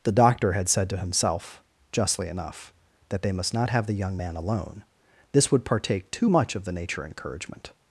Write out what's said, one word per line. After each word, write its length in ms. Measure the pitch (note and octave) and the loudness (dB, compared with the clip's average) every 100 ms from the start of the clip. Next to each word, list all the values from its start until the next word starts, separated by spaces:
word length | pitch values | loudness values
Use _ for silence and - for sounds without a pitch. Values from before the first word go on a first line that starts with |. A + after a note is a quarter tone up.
The 80 | - | 2
Doctor 420 | G#2+ A#2+ A#2+ G2+ | 6 6 6 0
had 140 | F#2 F2+ | 0 2
said 220 | - F#2 | 0 0
to 80 | F#2+ | -4
himself, 640 | F#2 - G#2 E2+ - - _ _ _ | -2 0 0 -2 -8 -20 _ _ _
justly 360 | - G2 - E2+ | -2 0 0 -4
enough, 460 | F2+ D#2+ - - _ _ _ _ | -6 -8 -12 -20 _ _ _ _
that 120 | G2 | -2
they 100 | G#2 | -2
must 220 | F#2 F#2 | -2 -2
not 160 | A2+ A#2+ | 0 2
have 180 | A#2+ G#2+ | 0 0
the 60 | |
young 240 | G2+ F#2+ | -2 -2
man 220 | F#2 F2 E2 | -4 -6 -4
alone; 480 | F2 A2 - G#2 - _ _ _ _ | -4 -4 -4 -12 -20 _ _ _ _
this 180 | C#3 - | 2 4
would 140 | C3+ | 2
partake 460 | - A2 - G2 - | 2 -2 0 -4 -4
too 180 | - A#3 | 0 4
much 280 | E3+ A2+ | 4 2
of 100 | G#2 | -4
the 80 | G2 | -6
nature 320 | F2+ F2 - | -6 -6 -8
encouragement. 680 | D2+ D2 - C#2+ - - - _ _ | -10 -10 -10 -10 -12 -14 -18 _ _